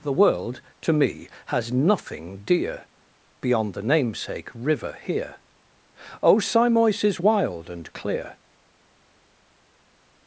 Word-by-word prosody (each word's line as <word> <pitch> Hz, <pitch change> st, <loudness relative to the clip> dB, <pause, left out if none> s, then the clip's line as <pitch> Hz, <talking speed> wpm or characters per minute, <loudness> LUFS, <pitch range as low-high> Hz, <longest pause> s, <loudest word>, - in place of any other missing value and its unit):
The 145 Hz, -2 st, -2 dB
world 135 Hz, -7 st, +2 dB, 0.2 s
to 160 Hz, -, +2 dB
me 150 Hz, -1 st, 0 dB, 0.2 s
has 120 Hz, 0 st, -2 dB
nothing 125 Hz, -, 0 dB
dear 145 Hz, -, -1 dB, 0.6 s
Beyond 110 Hz, -6 st, 0 dB
the 100 Hz, -, -7 dB
namesake 125 Hz, -2 st, -1 dB
river 145 Hz, +6 st, -2 dB
here: -, -, -5 dB, 0.8 s
O -, -, +7 dB
Simois 230 Hz, 0 st, +3 dB
is 205 Hz, -4 st, +2 dB
wild 175 Hz, -, +1 dB
and 85 Hz, -2 st, -11 dB
clear! -, -, -5 dB
140 Hz, 105 wpm, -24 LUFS, -, 0.8 s, O